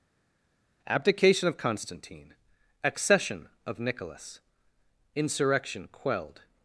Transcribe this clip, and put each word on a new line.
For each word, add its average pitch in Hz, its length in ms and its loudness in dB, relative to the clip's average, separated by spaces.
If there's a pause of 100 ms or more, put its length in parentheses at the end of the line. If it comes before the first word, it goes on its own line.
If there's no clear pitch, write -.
(880)
Abdication 180 600 4
of 170 100 0
Constantine. 87 760 -6 (500)
Accession 135 640 0 (180)
of 113 120 -8
Nicholas. 90 600 -8 (760)
Insurrection 139 760 -2
Quelled. 87 500 -6 (240)